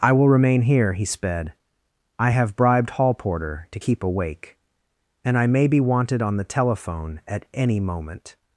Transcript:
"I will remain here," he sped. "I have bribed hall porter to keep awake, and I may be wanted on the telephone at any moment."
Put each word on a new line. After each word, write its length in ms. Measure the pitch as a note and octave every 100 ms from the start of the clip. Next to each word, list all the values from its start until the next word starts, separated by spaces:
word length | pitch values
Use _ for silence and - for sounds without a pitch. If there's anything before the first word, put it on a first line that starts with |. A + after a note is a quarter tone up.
"I 100 | A#2+
will 160 | C3+ C#3
remain 360 | C3+ C3 B2+
here," 300 | A#2+ C#3 G#2
he 120 | F#2
sped. 480 | G#2 - F#2+ E2+ D#2 - _ _ _ _ _ -
"I 120 | A#2+
have 260 | A#2+ A2+ G2+
bribed 360 | B2 B2 A#2+
hall 220 | - C3
porter 540 | A#2+ G#2 E2+ D#2 D2+ D#2+
to 100 | -
keep 260 | - A#2+
awake, 540 | F#2+ F#2 E2 D2+ - _ _ _ _ _ _ _
and 120 | B2+ B2
I 100 | A#2+
may 200 | C3 C#3+
be 140 | C#3+
wanted 400 | B2+ B2 B2 B2
on 160 | G#2+ G2+
the 80 |
telephone 760 | F#2+ - B2 G#2+ - E2 D#2 D#2 -
at 180 | G2+ -
any 260 | C#3 B2+ G#2+
moment." 560 | F#2+ F2 D#2 F#2+ - _ _